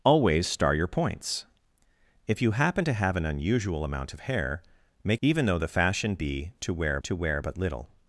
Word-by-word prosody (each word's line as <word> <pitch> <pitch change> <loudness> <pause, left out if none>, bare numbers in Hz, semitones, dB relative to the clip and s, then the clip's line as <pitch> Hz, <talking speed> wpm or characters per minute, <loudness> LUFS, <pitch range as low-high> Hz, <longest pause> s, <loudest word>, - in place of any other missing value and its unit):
Always 90 - +6
star 70 - +3
your 80 +4 +1
points. - - -2 0.8
If 110 - 0
you 115 -3 +4
happen 175 - +2
to 150 - +2
have 95 -4 +1
an 85 -3 -1
unusual 85 +3 -1
amount 70 -3 -6
of - - -15
hair, - - -2 0.4
make 110 +4 +1
even 150 0 +4
though 90 -5 +2
the 80 - -1
fashion 95 +5 +2
be 75 0 -5
to 95 - -2
wear 80 -5 -1
to 95 - -3
wear 80 -5 -1
but 75 - -6
little. 85 -10 -4
90 Hz, 195 wpm, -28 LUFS, 75-110 Hz, 0.8 s, Always